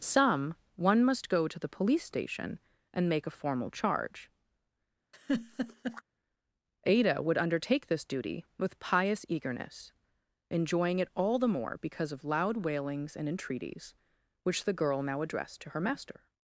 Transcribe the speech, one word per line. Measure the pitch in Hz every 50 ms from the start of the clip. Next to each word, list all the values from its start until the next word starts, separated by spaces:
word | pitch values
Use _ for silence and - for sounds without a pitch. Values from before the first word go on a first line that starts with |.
Some | - - - 285 277 254 175 139 139 151 160 _ _ _ _
one | - 170 190 208 233 240
must | 254 269 - - -
go | 196 170 160
to | 160 - 165
the | - 156
police | - - 190 208 285 339 -
station | - - 123 - - - - - 92 - - _ _ _ _ _ _
and | - 180 180
make | 170 160 151 -
a | 160 -
formal | - - 143 135 123 117 -
charge. | - - - 202 165 62 58 - - - - _ _ _ _ _ _ _ _ _ _ _ _ _ _ _ _ _ - - - - 277 226 226 - - - 240 - - _ _ 247 - - _ _ _ _ _ _ _ _ _ _ _ _ _ _ _ _ _
Ada | - 190 240 233 190 139 -
would | 147 160 165
undertake | - 170 170 165 165 - - 254 285 -
this | - 165 151 -
duty | - 139 131 - - 85 170 - _ _
with | - 190 190 - _
pious | - - 196 180 185 202 214 - - -
eagerness, | 165 151 - 135 120 120 - - - - - - _ _ _ _ _ _ _ _ _ _ _ _
enjoying | - 170 165 147 175 170 175 175 180 185
it | 180 - _
all | - 185 208 240
the | 254 254 240 185
more | 135 110 - - -
because | - 160 - - 165 147
of | 147 131 -
loud | 147 151 156 180 208 226 226 180
wailings | 156 147 143 139 143 143 143 143 151 -
and | - 151 147
entreaties | 165 190 - - 135 - - 71 - - - - - _ _ _ _ _ _ _ _ _ _
which | 185 180 - -
the | 208 190
girl | - 160 143 139 139 139
now | 139 139 143
addressed | 160 156 - 110 - - - -
to | - 156
her | - 156
master. | 175 226 285 - - - - - _ _ _ _